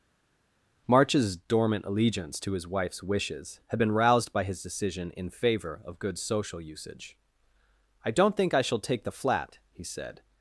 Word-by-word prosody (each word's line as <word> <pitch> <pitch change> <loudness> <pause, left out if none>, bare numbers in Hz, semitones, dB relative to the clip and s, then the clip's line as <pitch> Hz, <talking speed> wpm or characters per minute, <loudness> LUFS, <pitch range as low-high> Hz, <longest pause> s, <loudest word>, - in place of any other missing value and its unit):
March's 130 - +5
dormant 110 +3 +1
allegiance 100 - 0
to 100 - -5
his 90 -2 -4
wife's 90 -1 -4
wishes 100 +2 -4
had 110 - -3
been 110 -2 +3
roused 115 +1 +5
by 100 - +1
his 95 -2 -6
decision 90 -1 -5
in 90 -1 -8
favor 110 +2 -1
of 85 0 -14
good 95 -5 -5
social 105 -6 -3
usage. 80 -2 -14 0.9
"I - - -1
don't 200 +3 +4
think 185 -4 +1
I 135 - +4
shall 120 -2 0
take - - -3
the - - -5
flat," - - -2
he - - -16
said. - - -10
100 Hz, 165 wpm, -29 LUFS, 90-115 Hz, 0.9 s, March's